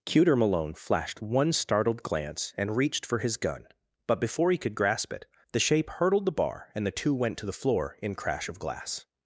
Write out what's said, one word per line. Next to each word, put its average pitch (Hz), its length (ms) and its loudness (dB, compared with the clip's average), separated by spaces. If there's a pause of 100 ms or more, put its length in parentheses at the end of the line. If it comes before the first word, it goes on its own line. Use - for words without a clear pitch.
Cuter 160 300 6
Malone 92 380 2
flashed - 480 -2
one 131 320 0
startled 110 500 2
glance 76 540 -4
and 104 180 -2
reached 143 300 0
for 120 140 0
his 113 180 -2
gun, 71 300 -4 (400)
but - 120 2
before 170 320 0
he 180 60 2
could 107 180 -4
grasp - 380 0
it - 120 -10 (280)
the 117 60 2
shape 156 300 2
hurdled 196 360 2
the 185 60 2
bar 78 440 -2
and 107 120 -2
the 95 40 0
two - 220 0
went 120 240 0
to - 80 -10
the 98 80 -4
floor 95 480 0
in 101 140 -4
crash - 340 -4
of 87 100 -12
glass. - 460 -8 (200)